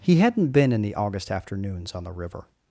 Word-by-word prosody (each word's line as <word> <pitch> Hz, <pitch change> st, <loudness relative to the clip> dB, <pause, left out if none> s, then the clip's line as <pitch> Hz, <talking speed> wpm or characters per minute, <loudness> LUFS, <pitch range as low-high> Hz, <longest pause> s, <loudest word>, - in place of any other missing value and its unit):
He 180 Hz, -1 st, +6 dB
hadn't 210 Hz, 0 st, +4 dB
been 140 Hz, -1 st, +5 dB
in 115 Hz, -3 st, +1 dB
the 105 Hz, 0 st, -4 dB
August 100 Hz, -2 st, -4 dB
afternoons 95 Hz, -1 st, -7 dB
on 90 Hz, -, -9 dB
the 90 Hz, -, -12 dB
river. 85 Hz, -1 st, -11 dB
100 Hz, 220 wpm, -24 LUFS, 95-140 Hz, -, He